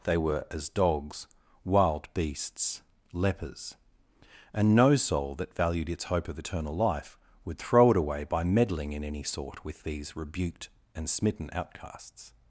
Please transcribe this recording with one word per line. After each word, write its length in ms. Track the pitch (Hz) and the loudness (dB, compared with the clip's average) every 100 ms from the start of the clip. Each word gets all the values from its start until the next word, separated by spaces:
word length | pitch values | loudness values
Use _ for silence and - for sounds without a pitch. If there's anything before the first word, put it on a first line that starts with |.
They 140 | - 85 | 0 0
were 280 | 78 73 - | 2 -2 -4
as 200 | 80 76 | -10 -6
dogs, 580 | - 92 76 73 - - _ _ _ | 0 2 2 -6 -14 -18 _ _ _
wild 440 | 92 98 90 76 - | 0 4 4 0 -6
beasts, 680 | 92 78 71 - - - - _ _ _ | -4 -4 -4 -12 -8 -8 -8 _ _ _
lepers, 640 | 87 98 92 73 - - - _ _ _ _ - - - | -2 -2 -2 -10 -12 -16 -18 _ _ _ _ -20 -20 -8
and 220 | 107 107 | 2 6
no 200 | 110 139 | 8 8
soul 400 | 143 - 76 69 | 6 2 -2 -2
that 180 | 69 90 | -6 -8
valued 360 | - 85 85 78 | 0 0 0 -4
its 160 | 85 | -6
hope 220 | - 87 80 | -2 -2 -2
of 120 | 78 | -10
eternal 360 | - 87 76 | -6 -6 -4
life 420 | 80 110 73 - - _ _ | 0 0 -2 -8 -20 _ _
would 120 | - 80 | -10 -10
throw 340 | - 120 123 | 4 8 8
it 60 | 98 | 6
away 260 | 73 73 | 2 -4
by 200 | 73 85 | -2 0
meddling 500 | 87 104 113 82 73 | 2 4 2 0 -4
in 100 | 73 | -6
any 200 | 76 73 | -6 -6
sort 400 | 71 - 69 - | -6 -8 -8 -10
with 200 | 78 - | -12 -8
these 320 | 82 76 71 | -8 -8 -8
rebuked 540 | - 76 82 87 - - _ _ | -10 -8 -4 -4 -4 -18 _ _
and 140 | - 78 | -8 -6
smitten 400 | - 107 104 76 | 0 0 -2 -6
outcasts. 800 | 87 - - - - - - - _ _ | -6 -8 -12 -14 -16 -18 -20 -20 _ _